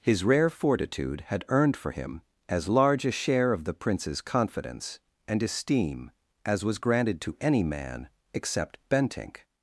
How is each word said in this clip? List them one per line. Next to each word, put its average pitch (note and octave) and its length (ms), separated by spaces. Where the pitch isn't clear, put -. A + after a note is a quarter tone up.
His G2+ 220
rare C#3+ 260
fortitude D2 760
had G2 200
earned C#3 300
for - 140
him C2 320
as F2 220
large C3+ 360
a C3 60
share B2+ 400
of E2 140
the E2+ 80
Prince's E2+ 480
confidence - 800
and G#2+ 160
esteem D2+ 680
as G#2 180
was G#2 160
granted A#2 420
to E2 200
any C#3 220
man C2+ 440
except - 440
Bentinck. - 560